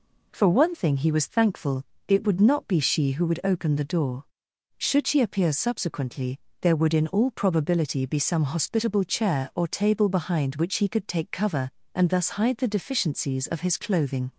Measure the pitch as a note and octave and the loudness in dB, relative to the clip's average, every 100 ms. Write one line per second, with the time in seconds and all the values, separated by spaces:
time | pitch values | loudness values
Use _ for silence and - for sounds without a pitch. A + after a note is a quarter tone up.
0 | _ _ _ - G3 F#3+ E4+ E4+ D#3+ C#3 | _ _ _ 2 4 4 2 2 0 2
1 | D#3 D3+ - - A3 - C#3+ C3+ - - | 2 0 0 2 0 0 -4 -4 -8 -20
2 | - G3+ A3 F3+ G#3+ C#4+ - E3+ - - | 0 0 2 4 4 4 0 0 0 0
3 | C#3 C3+ E3+ E3 F#3+ F#3 D#3 D3 D3 E3+ | 0 0 -2 -2 -2 -2 0 -2 0 -2
4 | C3+ B2+ - _ _ _ _ _ - C#4+ | -2 -4 -12 _ _ _ _ _ 0 0
5 | - D4 A#3 G3 E3+ C#3+ A#3+ A#3+ D#3 - | 2 0 0 2 0 0 -2 -2 -6 -4
6 | C3 - B2+ C3+ - _ F3 D#3+ D#3+ D#3 | -6 -4 -6 -6 -14 _ 0 2 2 2
7 | D#3 G3+ B3+ - G3 E3 D3+ E3+ D3+ C3+ | 0 0 0 0 0 2 0 0 0 -2
8 | C3+ D3 - E3 C#3 D#3+ - A3+ A3 G3+ | -2 -2 0 0 0 -2 -2 -2 0 -2
9 | F#3 - G#3+ C#3 C3+ - E3+ - G#3 G#3+ | -2 -2 0 0 -2 -4 -4 0 0 2
10 | G#3 F3+ - E3 C#3 C#3 E3+ - G3+ - | 2 0 0 0 0 -2 -4 0 0 -2
11 | - E3+ - - G#3 D3+ C3 _ - F#3 | -2 -6 -4 -4 -2 -2 -4 _ -10 0
12 | F3 F3+ - - A#3 B3 A#3+ G#3 - C4+ | 2 2 -2 -2 -2 0 -2 -2 -4 -4
13 | D#3 - C#3+ C3 - E3 F3+ - - F3+ | -2 -4 -4 -4 -4 -4 -2 -4 -2 0
14 | C#3 C3 B2+ | 0 -2 -4